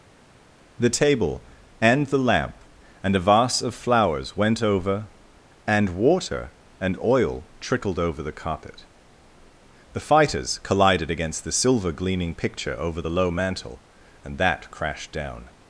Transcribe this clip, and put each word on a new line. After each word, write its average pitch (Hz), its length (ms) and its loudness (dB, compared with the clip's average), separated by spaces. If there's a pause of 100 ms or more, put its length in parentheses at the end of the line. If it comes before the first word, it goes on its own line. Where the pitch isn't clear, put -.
(800)
The 117 200 2
table 117 420 2 (380)
and 131 260 4
the 135 180 2
lamp 85 300 2 (480)
and 95 100 0
a 98 60 4
vase 104 420 4
of 120 140 -4
flowers 92 640 0
went 110 260 2
over, 101 460 0 (580)
and 104 220 2
water 92 640 0 (260)
and 92 200 -2
oil 98 480 0 (120)
trickled 101 380 -4
over 82 240 -2
the 73 100 -8
carpet. - 540 -10 (1080)
The - 60 -6
fighters 139 600 2
collided 95 500 2
against 80 340 -4
the 80 60 -8
silver 110 400 0
gleaming 90 460 -4
picture - 420 -6
over 82 240 -4
the 80 100 -6
low 90 200 0
mantel, 90 540 -6 (380)
and 71 160 -10
that 90 320 0
crashed - 420 -8
down. 62 360 -10 (220)